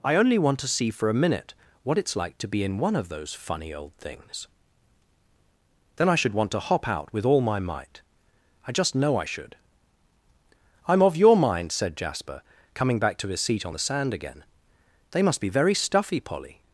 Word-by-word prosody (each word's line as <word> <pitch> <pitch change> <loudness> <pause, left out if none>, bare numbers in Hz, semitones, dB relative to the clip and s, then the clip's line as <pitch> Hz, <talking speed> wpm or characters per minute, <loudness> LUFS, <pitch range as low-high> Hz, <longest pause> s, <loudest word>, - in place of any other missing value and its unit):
I 150 +4 +2
only 225 +3 +5
want 140 -5 +2
to 135 - -5
see 125 -2 +1
for 110 0 -2
a 110 +3 +1
minute 170 -1 0 0.3
what - - 0
it's - - -1
like - - -5
to - - -7
be 105 -1 -2
in 95 0 -4
one 205 - 0
of 90 - -3
those 75 -2 -9
funny 80 -1 -9
old 75 0 -13
things. - - -12 1.5
Then 170 - +3
I 180 - +5
should 145 - +2
want 105 -2 -1
to - - -3
hop - - 0
out - - -5
with 105 +1 -3
all 140 +1 +5
my 110 -4 -1
might, 85 -4 -9 0.6
I - - -8
just 185 -7 +1
know 140 0 +2
I - - -3
should." - - -9 1.3
"I'm 185 +2 +5
of 190 -4 +6
your 220 +5 +9
mind," 85 - +1
said - - -2
Jasper, - - -8 0.3
coming 125 -3 0
back 105 -4 0
to 100 - -5
his 90 -2 -3
seat 110 -6 -1
on 85 - -8
the 80 - -12
sand 140 -2 -1
again. 100 - -10 0.7
"They 185 - 0
must 180 -8 +3
be 100 - -3
very 145 - +3
stuffy, 195 +1 +1
Polly. - - -13
125 Hz, 205 wpm, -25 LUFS, -, 1.5 s, your